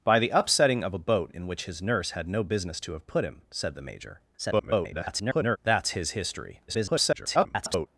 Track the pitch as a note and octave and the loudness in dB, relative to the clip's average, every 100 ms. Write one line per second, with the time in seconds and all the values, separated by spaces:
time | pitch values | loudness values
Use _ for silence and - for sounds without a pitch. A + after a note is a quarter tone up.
0 | - A2+ A2+ B2+ - - C#3+ B2 F#2 F2+ | 6 6 6 2 4 4 6 4 -2 -2
1 | D#2+ G#2+ D#2+ - F2+ F2+ - E2 G2 A2+ | 2 2 0 -8 -6 -6 -6 -6 0 0
2 | E2+ F2+ E2 G#2 F2+ G#2+ F2+ E2 - D#2 | -2 -6 -2 -2 0 -2 -2 -8 -8 -10
3 | - E3+ F2+ - _ - F#2 C#2+ C2+ G1+ | -4 -2 -2 -8 _ -6 -6 -6 -12 -12
4 | G#1+ - _ _ - G#2+ - G#2+ - - | -16 -18 _ _ 0 0 2 0 0 -6
5 | - - A2 D#3 A#2+ G#2+ - G#2+ - G2 | -6 -4 -2 0 0 0 2 2 0 -4
6 | D#2+ A2 E2+ - G1+ - - A2+ G2 E3 | -4 -4 -6 -8 -12 -16 -6 -4 0 2
7 | - D3+ - D3+ - G#2 - F2+ D2+ | 2 0 0 0 2 -2 0 -2 -2